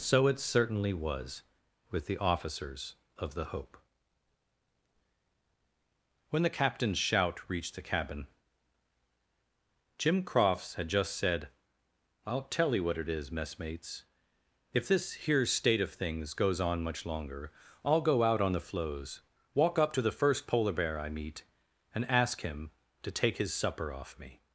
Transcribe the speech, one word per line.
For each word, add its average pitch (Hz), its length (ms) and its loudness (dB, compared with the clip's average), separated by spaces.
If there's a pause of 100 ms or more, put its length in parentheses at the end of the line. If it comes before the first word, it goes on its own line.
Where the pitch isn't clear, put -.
So 135 240 4
it 135 140 2
certainly 107 540 2
was 71 500 -4 (480)
with 85 160 -2
the 98 100 -2
officers 78 800 -2 (240)
of 73 160 -6
the - 100 -4
Hope. - 320 -8 (2500)
When 156 100 2
the 170 80 4
captain's 123 480 0
shout 92 500 2
reached 87 280 -6
the - 80 -10
cabin 73 420 -4 (1700)
Jim 180 260 2
Crofts 101 520 2
had 85 140 -4
just 95 280 0
said: 87 320 0 (800)
"I'll 127 160 -4
tell 151 320 0
'you 92 80 2
what 82 120 2
it 80 120 -4
is, 76 240 -4
messmates, 80 720 -8 (680)
if 120 140 0
this 185 280 0
here 139 320 2
state 113 360 2
of 87 100 -2
things 80 420 -4
goes 95 260 2
on 87 240 0
much 82 200 -4
longer, 76 480 -6 (320)
I'll 156 160 4
go 143 220 2
out 113 180 2
on 95 120 4
the 87 80 2
floes, 76 640 -6 (340)
walk 160 240 4
up 151 140 4
to 131 80 0
the 110 100 2
first 143 340 0
polar 110 260 2
bear 80 280 0
I 76 100 -4
meet, 78 320 -8 (500)
and 117 180 -4
ask 123 320 2
him 78 280 -6 (320)
to - 80 -6
take 113 280 0
his 101 160 -2
supper 82 400 -4
off - 240 -14
me!" - 240 -16 (120)